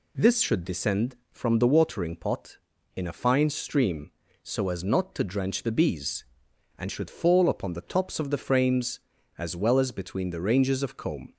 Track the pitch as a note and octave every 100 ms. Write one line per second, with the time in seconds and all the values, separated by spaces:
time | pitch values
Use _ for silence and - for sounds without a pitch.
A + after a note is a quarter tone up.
0 | _ C3 G3+ A#3 - G2+ F2 F2+ G#2+ G2+
1 | B2 - _ - A#2 A2+ A#2+ D3+ D#3+ -
2 | E2 E2 G2+ B2 - - _ _ _ -
3 | F2+ - B2 C3+ D3+ - - C#3+ A2 D2+
4 | C#2+ _ _ _ - - F#2+ F2 F#2 C#3
5 | F#3 - G2+ F#2+ F#2+ - A#2 A#2 E3 D#2+
6 | C#2+ - - _ _ _ _ - G2 -
7 | F#2 - E3+ F3+ F3 - F#2+ E2+ - F#3
8 | F#3 - C#3+ C3+ - C3 C3 B2+ A#2+ -
9 | _ _ _ - E2+ F2 G#2+ C3 C3 A2
10 | F#2 G2 F#2 E2+ F#2+ C3 C3 C3+ C3+ -
11 | - D2+ B1+